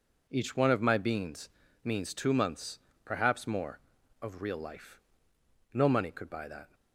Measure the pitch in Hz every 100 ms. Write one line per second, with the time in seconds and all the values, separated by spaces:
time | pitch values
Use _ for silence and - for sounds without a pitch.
0 | _ _ _ 135 - - 131 120 117 110
1 | 104 110 87 73 - _ _ _ 117 107
2 | 87 - 135 135 98 76 - - _ _
3 | - 107 117 120 - 104 78 - _ _
4 | _ _ 113 90 101 85 78 76 - -
5 | _ _ _ _ _ _ _ 113 139 120
6 | 90 - 80 80 78 73 76 _ _